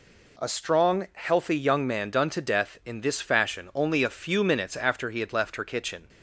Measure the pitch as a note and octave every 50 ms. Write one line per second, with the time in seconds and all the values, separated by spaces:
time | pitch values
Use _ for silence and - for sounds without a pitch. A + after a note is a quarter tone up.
0 | _ - - - - - - - - A#2+ - - - - D#3+ D#3+ E3+ F3+ F#3 F#3+
1 | F#3+ - _ - - - E3 F3 - - D#3+ D3+ C3+ C#3 C3+ D3 C#3 B2+ A#2 G#2
2 | G2+ G#2 G2+ C3 C#3+ D#3+ - F3+ C#3 - G#2 G2+ G#2 - - - _ A#2+ A#2 A2+
3 | G#2+ C#3+ C#3+ - - - B2+ A2+ G#2+ G2 - F#2+ F2 F#2 _ C3+ D3+ D#3 D#3+ D3
4 | B2+ A2+ - - - D#3+ F3 G#3 G3+ F#3 D#3 A2+ F#2 F#2 - A2+ A2+ B2+ B2 -
5 | - A#2+ A2 A#2 A2 G2+ - A2+ G#2+ - - - G#2+ - - A#2+ - - G2 F2
6 | E2+ - - -